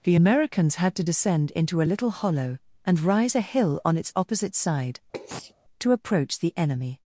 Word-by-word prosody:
The 175 Hz, -, +4 dB
Americans 185 Hz, -, +4 dB
had 180 Hz, +1 st, 0 dB
to 185 Hz, -, -2 dB
descend 165 Hz, -3 st, +2 dB
into 165 Hz, +1 st, -1 dB
a 160 Hz, -, +2 dB
little 210 Hz, +8 st, 0 dB
hollow, 145 Hz, -, -3 dB, 0.3 s
and 180 Hz, -4 st, +2 dB
rise 215 Hz, -, +2 dB
a 250 Hz, -, +3 dB
hill 195 Hz, -, 0 dB
on 165 Hz, -, +3 dB
its 165 Hz, -, -3 dB
opposite 200 Hz, +1 st, -1 dB
side, 135 Hz, -8 st, -1 dB, 0.8 s
to 250 Hz, -, 0 dB
approach 200 Hz, -, 0 dB
the 170 Hz, 0 st, -2 dB
enemy. 130 Hz, -5 st, -3 dB
175 Hz, 175 wpm, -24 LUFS, 155-205 Hz, 0.8 s, The